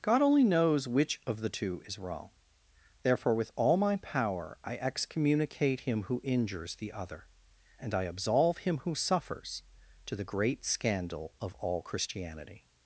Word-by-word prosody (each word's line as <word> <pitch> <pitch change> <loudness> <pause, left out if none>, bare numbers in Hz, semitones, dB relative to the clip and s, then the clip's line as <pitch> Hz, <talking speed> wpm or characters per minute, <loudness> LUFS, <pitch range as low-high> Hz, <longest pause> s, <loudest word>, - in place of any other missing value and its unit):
God 235 +5 +5
only 285 -1 +7
knows 165 - +4
which 140 +5 +2
of 110 -2 -3
the 110 - -1
two 95 -5 -4
is 100 +1 -7
wrong. 90 -2 -9 0.7
Therefore 125 -2 +3
with 115 0 -2
all 165 - +5
my 205 +1 +3
power 100 - -3
I - - -6
excommunicate 145 -3 +1
him 110 -5 -1
who 125 +6 -3
injures 105 - -1
the 105 -1 -8
other; - - -10 0.5
and - - -7
I 95 0 +1
absolve 95 - +2
him 175 -5 -1
who 160 +4 -3
suffers, 180 +1 -1 0.5
to - - -4
the - - -5
great - - -1
scandal 90 -7 -1
of - - -7
all 90 -1 -3
Christianity." 80 -8 -6
125 Hz, 160 wpm, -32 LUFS, 95-155 Hz, 0.7 s, only